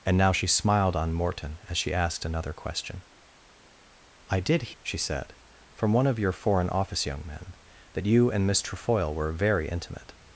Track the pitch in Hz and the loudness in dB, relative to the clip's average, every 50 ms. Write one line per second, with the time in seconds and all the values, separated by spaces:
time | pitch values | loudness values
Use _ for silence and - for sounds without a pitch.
0 | _ 95 92 92 95 95 92 - - 90 - - - 107 104 104 98 92 80 80 | _ 4 4 6 6 4 4 2 0 0 0 2 2 4 4 4 4 2 2 0
1 | 80 82 82 85 85 87 - - - 73 76 - - - 82 - - - 76 90 | 0 0 0 0 0 -2 -2 -4 -8 -10 -10 -12 -10 -6 -6 -4 -2 -2 0 0
2 | 87 85 - - - 80 80 82 78 - 78 - - - - - - - - 90 | 0 -2 -2 -4 -4 -4 -4 -4 -4 -6 -8 -6 -8 -6 -6 -6 -8 -8 -12 -14
3 | - - - - - - - - - - - - - - - - - - - - | -16 -18 -20 -20 -20 -20 -20 -20 -20 -20 -20 -20 -20 -20 -20 -20 -20 -20 -20 -20
4 | - - - - - - 98 95 92 - - - 117 - - - - - - - | -20 -20 -20 -20 -6 -2 -2 -2 2 2 0 0 0 -6 -12 -12 -10 -8 -6 -6
5 | - - 76 67 - - - - - - - - - - - - 110 107 104 123 | -4 -4 -4 -4 -4 -8 -16 -20 -20 -20 -20 -20 -20 -20 -6 0 2 4 4 4
6 | 135 139 123 113 104 95 87 - - 110 101 92 87 90 87 95 95 - 98 - | 4 2 2 2 0 -2 -2 0 0 2 2 2 2 2 0 -2 -2 -2 -4 -6
7 | - - 69 73 78 78 78 82 - - - - - - - - - - - 95 | -4 -4 -6 -6 -8 -10 -12 -12 -14 -16 -18 -20 -20 -20 -20 -20 -20 -10 -8 -4
8 | 92 101 113 120 120 127 - 101 98 98 98 - - - - - - - 117 104 | 2 4 6 6 6 4 2 2 2 2 2 0 -2 -4 -10 -6 -2 0 2 2
9 | 85 76 76 80 78 78 80 82 101 107 104 87 78 71 82 85 - - - - | 2 0 -2 -2 -2 -2 -2 0 2 2 2 2 0 -2 -4 -6 -6 -8 -14 -14
10 | - - - - - - - | -14 -20 -20 -20 -20 -20 -20